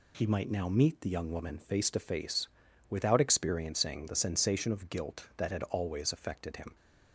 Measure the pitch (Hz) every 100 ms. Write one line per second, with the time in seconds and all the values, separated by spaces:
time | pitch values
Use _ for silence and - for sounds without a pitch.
0 | _ - 107 104 - 101 90 101 151 -
1 | 98 90 82 82 80 76 - 101 - -
2 | - 82 - - - - - _ _ 98
3 | 107 123 139 - 80 85 80 80 78 69
4 | 78 - 95 85 - 98 117 101 90 92
5 | 76 - - - 80 90 - - 87 73
6 | 76 - - - - - 76 - - -
7 | -